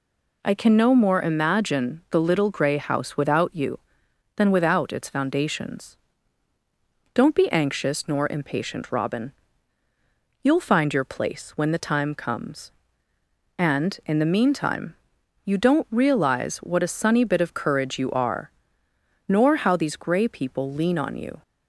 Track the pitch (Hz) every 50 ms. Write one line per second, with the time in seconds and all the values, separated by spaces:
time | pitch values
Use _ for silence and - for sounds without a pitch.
0 | _ _ _ _ _ _ _ _ _ - 202 - - 226 220 220 226 247 262 254
1 | 214 190 185 185 - 165 160 156 156 160 180 220 208 - 143 139 123 123 147 165
2 | _ _ - 165 160 170 180 196 202 214 196 - 151 143 147 147 - - 127 123
3 | 131 - - - 143 151 147 160 175 - - 165 139 113 - - _ _ _ _
4 | _ _ _ _ _ _ _ - 208 202 190 185 165 160 180 180 135 - - 143
5 | - - - 139 135 135 - 143 147 151 - - - - - - - - - _
6 | _ _ _ _ _ _ _ _ _ _ _ _ _ _ _ _ _ _ _ _
7 | _ _ _ - 254 311 294 - 370 - - 165 147 139 - - - 135 151 -
8 | - - 147 143 143 - - 147 143 - - 113 113 - - - - - - 120
9 | 101 120 - 120 110 139 _ _ _ _ _ _ _ _ _ _ _ _ _ _
10 | _ _ _ _ _ _ _ _ _ 269 311 359 - - 208 170 151 147 139 139
11 | 135 _ - - 110 107 - - - - - - 151 156 160 165 - - 156 147
12 | 143 147 147 - - - 117 - - - - - - - _ _ _ _ _ _
13 | _ _ _ _ _ _ _ _ _ _ _ - 180 160 139 139 151 196 - -
14 | _ - 156 151 160 160 180 208 240 277 277 - - - - - - 165 - _
15 | _ _ _ _ _ _ _ _ _ 196 196 190 - 247 285 320 311 _ 226 233
16 | 262 285 277 226 156 135 127 123 - - - - - - 175 175 180 170 - -
17 | - 220 226 240 247 202 185 170 175 165 _ - - 151 143 135 135 131 - -
18 | 131 - - 127 127 120 92 - - - _ _ _ _ _ _ _ _ _ _
19 | _ _ _ _ _ - 190 202 240 285 311 285 - 202 180 175 165 151 - -
20 | - 165 175 185 226 233 - - 135 127 _ 131 135 135 139 147 160 180 175 160
21 | 135 113 - - - - - - _ _ _ _ _